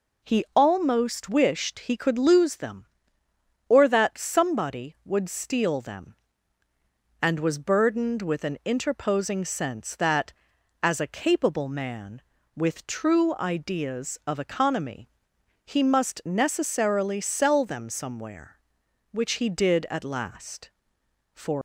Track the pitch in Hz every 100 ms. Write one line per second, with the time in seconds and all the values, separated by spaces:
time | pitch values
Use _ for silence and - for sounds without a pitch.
0 | _ _ - 220 - - 294 370 311 233
1 | 240 - - 269 220 156 - - - 240
2 | - 240 269 359 330 - 120 98 - _
3 | _ _ _ _ _ _ _ 254 285 233
4 | 220 - - - 359 277 147 123 135 _
5 | - 196 185 - - 254 208 139 120 98
6 | - - _ _ _ _ _ _ _ _
7 | _ _ 165 160 160 147 143 196 226 220
8 | 233 233 180 151 151 143 - 247 - 269
9 | - 196 196 190 180 - 151 113 - -
10 | 165 151 - _ _ _ _ _ 165 165
11 | 151 - 330 349 175 156 139 139 131 117
12 | 101 117 _ _ _ - 165 - - -
13 | 311 330 330 - 180 170 151 180 139 127
14 | 139 - - 147 139 - 269 254 135 -
15 | 110 _ _ _ _ _ - 277 269 262
16 | 254 - - 185 285 - 302 - 214 202
17 | 196 202 - - 277 294 233 131 113 -
18 | 135 117 110 92 - _ _ _ _ _
19 | _ 208 233 - 233 175 190 170 160 160
20 | 139 131 113 - - - - _ _ _
21 | _ _ _ - - 143